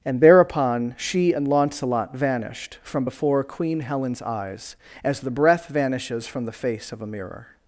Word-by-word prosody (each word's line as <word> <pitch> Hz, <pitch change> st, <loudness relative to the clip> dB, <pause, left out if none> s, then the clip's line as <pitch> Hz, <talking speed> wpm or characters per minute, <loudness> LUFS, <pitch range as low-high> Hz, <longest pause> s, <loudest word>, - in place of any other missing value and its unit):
And 130 Hz, -2 st, -3 dB
thereupon 135 Hz, -8 st, +6 dB
she 180 Hz, -2 st, +1 dB
and 145 Hz, -4 st, -2 dB
Launcelot 140 Hz, -4 st, 0 dB
vanished 130 Hz, -5 st, -4 dB
from 140 Hz, -3 st, -4 dB
before 140 Hz, +2 st, 0 dB
Queen 160 Hz, +3 st, -4 dB
Helen's 130 Hz, -3 st, -5 dB
eyes 100 Hz, -4 st, -8 dB, 0.3 s
as 140 Hz, -1 st, -2 dB
the 135 Hz, 0 st, -6 dB
breath 170 Hz, +6 st, +3 dB
vanishes 130 Hz, -5 st, -3 dB
from 125 Hz, 0 st, -7 dB
the 115 Hz, -, -8 dB
face 120 Hz, -1 st, -6 dB
of 115 Hz, -, -12 dB
a 110 Hz, -, -9 dB
mirror. 100 Hz, -4 st, -12 dB
130 Hz, 165 wpm, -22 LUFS, 120-145 Hz, 0.3 s, thereupon